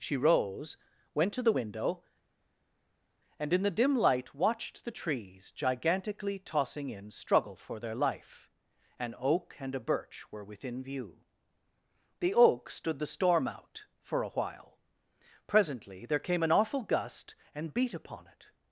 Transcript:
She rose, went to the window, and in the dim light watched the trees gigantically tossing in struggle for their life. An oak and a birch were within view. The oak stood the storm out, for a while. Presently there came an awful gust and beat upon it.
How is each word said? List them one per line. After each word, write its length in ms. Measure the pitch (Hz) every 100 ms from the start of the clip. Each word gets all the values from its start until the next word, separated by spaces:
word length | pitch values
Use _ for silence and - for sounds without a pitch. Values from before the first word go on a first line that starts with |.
She 160 | - 135
rose, 600 | 143 160 101 98 156 - _ _ _
went 180 | 143 190
to 100 | 254
the 140 | 226
window, 480 | 147 110 107 127 180 _ _ _ _ _ _ _ _ _ _ _ _ _ _
and 160 | 151
in 80 | 180
the 140 | 196 170
dim 200 | 269 262
light 380 | 175 127 -
watched 500 | 139 190 233 - -
the 60 | -
trees 640 | - - 135 95 92 -
gigantically 880 | - 135 127 160 190 214 202 202 196
tossing 500 | - 156 135 151 139
in 220 | 101 104
struggle 420 | - - 180 117
for 240 | 92 - 110
their 160 | 117
life. 560 | 117 143 104 - - - _ _ _ _ _
An 160 | 123 110
oak 400 | 131 165 - -
and 160 | 135 131
a 40 |
birch 520 | 117 135 - - -
were 120 | 107
within 380 | 101 104 127 123
view. 420 | 131 139 104 - _ _ _ _ _ _ _ _ _ _
The 160 | 175
oak 340 | 220 233 127 -
stood 300 | - 165 143
the 140 | 147
storm 340 | - 180 170 123
out, 400 | 98 - - - _
for 240 | - 147
a 60 | 104
while. 500 | - 101 - - _ _ _ _ _ - - -
Presently 580 | 208 165 127 - 95
there 140 | 113 147
came 240 | - 175
an 80 | 160
awful 320 | 170 220 277
gust 540 | 208 139 107 - - - _
and 180 | 147 160
beat 220 | 233 254
upon 320 | 170 - 104 87
it. 240 | _ - _ _